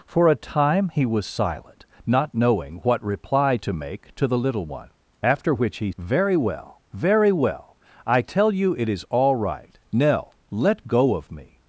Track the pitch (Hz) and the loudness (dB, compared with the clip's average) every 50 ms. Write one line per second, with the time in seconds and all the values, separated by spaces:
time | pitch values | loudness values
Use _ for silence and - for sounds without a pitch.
0 | _ - - 170 175 165 151 - - - - 151 143 147 160 190 202 170 - 151 | _ -2 0 4 4 4 4 2 -2 -4 0 2 2 2 2 2 0 0 0 0
1 | 135 117 113 107 98 - - - 107 87 80 - - - - _ - _ _ _ | 0 2 0 -2 -2 -4 -2 -2 -2 -2 -2 -6 -12 -20 -20 _ -20 _ _ _
2 | - 113 120 131 151 151 - 113 120 123 117 92 73 71 80 85 - 120 120 113 | -2 0 2 2 2 0 0 2 2 2 2 2 -2 -8 -12 -4 0 0 0 0
3 | 104 104 101 - - - 135 135 143 139 131 117 - - 92 78 73 147 180 - | -2 -4 -6 -6 -4 -2 0 0 2 2 0 0 -2 -4 -6 -4 -6 -8 -10 -12
4 | - - - - 143 123 123 123 120 135 120 107 85 78 69 127 - - _ _ | -14 -20 -4 -4 -2 0 0 0 0 -2 -2 -4 -6 -6 -10 -12 -14 -18 _ _
5 | _ _ _ _ - 120 139 - - 175 143 98 123 107 - - 110 101 92 - | _ _ _ _ 0 0 0 0 0 -2 0 0 0 -2 -2 -4 -6 -6 -6 -8
6 | 87 87 120 165 196 202 190 165 123 101 82 - - - - _ _ _ - 98 | -4 -2 -2 0 0 0 0 0 0 -2 -4 -4 -12 -18 -20 _ _ _ -10 -4
7 | 131 180 214 220 214 208 196 170 131 107 76 - - - _ _ _ _ - - | 0 2 2 4 4 2 4 2 2 0 0 -4 -12 -20 _ _ _ _ -20 -12
8 | - 113 123 127 120 - - 185 208 220 202 185 196 190 175 - 117 110 104 87 | -2 0 0 0 0 0 0 0 0 2 0 0 0 0 0 0 -2 -2 -2 -4
9 | - _ - 120 135 139 135 117 107 92 73 - - - _ _ _ _ - 117 | -4 _ 0 0 2 2 0 0 -2 -4 -4 -6 -12 -20 _ _ _ _ 0 2
10 | 143 151 - 82 - - _ _ _ _ 104 104 135 190 220 214 _ 113 - 120 | 2 4 2 0 -2 -10 _ _ _ _ -4 0 0 0 0 -2 _ 0 2 2
11 | 135 131 104 82 - _ 80 76 65 - _ _ _ | 4 2 2 -2 -6 _ -16 -16 -16 -20 _ _ _